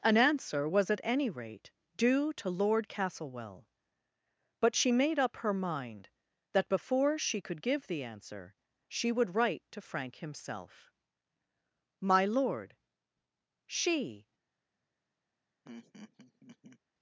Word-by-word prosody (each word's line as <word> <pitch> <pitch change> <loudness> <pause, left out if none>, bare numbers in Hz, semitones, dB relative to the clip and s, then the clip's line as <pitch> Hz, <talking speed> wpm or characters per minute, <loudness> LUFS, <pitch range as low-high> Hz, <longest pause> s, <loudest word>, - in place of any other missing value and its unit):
An 225 -1 +6
answer 240 - +4
was 195 +4 +3
at 210 - +2
any 255 +3 +1
rate 115 - -12 0.2
due 270 - +3
to 195 - -5
Lord 210 +4 +1
Castlewell. 130 - -7 0.9
But 230 0 +4
she 255 - +5
made 280 +5 +3
up 255 -3 +1
her 210 -3 0
mind 140 - -5 0.4
that 195 -1 +3
before 265 +9 +2
she 215 -9 0
could 170 -3 -8
give 275 +1 -1
the 160 -6 -3
answer, 105 -4 -13 0.3
she 235 - -1
would 235 -6 +1
write 235 -1 +2
to 210 - -10
Frank 130 -9 -7
himself. 165 - -11 1.1
"My 190 0 +5
lord," 255 +5 -1 0.9
she 250 - -1
205 Hz, 115 wpm, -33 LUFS, 150-250 Hz, 1.1 s, An